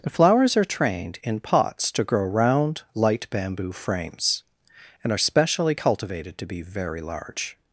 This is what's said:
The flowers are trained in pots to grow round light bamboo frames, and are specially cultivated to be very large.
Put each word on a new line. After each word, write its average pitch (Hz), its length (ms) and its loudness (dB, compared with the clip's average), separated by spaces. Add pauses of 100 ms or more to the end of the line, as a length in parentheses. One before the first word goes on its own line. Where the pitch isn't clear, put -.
The - 60 -2
flowers 233 480 6
are 202 80 4
trained 90 580 -4
in 110 180 -2
pots - 500 0
to 113 120 0
grow 101 200 0
round 127 580 2 (140)
light 110 360 2
bamboo 95 420 -4
frames, - 720 -4 (580)
and 117 80 -2
are 104 80 0
specially 160 560 0
cultivated 92 640 -4
to 92 80 -8
be 90 160 -8
very 87 380 -6
large. - 580 -10 (140)